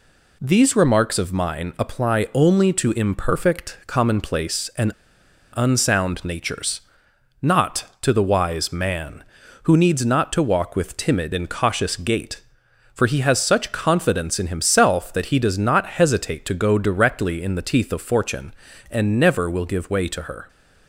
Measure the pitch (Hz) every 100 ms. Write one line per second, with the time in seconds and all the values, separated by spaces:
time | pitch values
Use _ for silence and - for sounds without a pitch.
0 | _ _ _ _ 127 196 262 214 156 110
1 | 113 - 90 92 87 78 87 - - -
2 | 117 113 - 135 160 190 190 180 117 110
3 | 107 95 - 87 180 165 - - - 131
4 | 117 107 - 82 80 - - - 110 -
5 | _ _ _ _ _ - 123 127 - 98
6 | 92 87 87 85 - - - - _ _
7 | _ _ _ _ 139 180 98 - - _
8 | - 110 95 98 87 82 - 87 92 87
9 | 78 - - _ - - - 160 175 147
10 | 117 135 - - 139 90 85 95 87 -
11 | - 107 78 90 87 - 120 - 92 -
12 | 87 113 - - _ _ _ _ _ -
13 | 120 143 135 127 - 214 - - - 170
14 | - 92 82 - 90 85 - - 123 90
15 | - 92 - 139 117 92 107 165 196 -
16 | 165 110 - 80 - 90 104 104 101 92
17 | 120 - 95 82 92 90 - 139 101 85
18 | - 120 - 65 69 - - - - 117
19 | 104 107 170 135 87 87 87 95 - 98
20 | 87 - 80 57 - _ _ _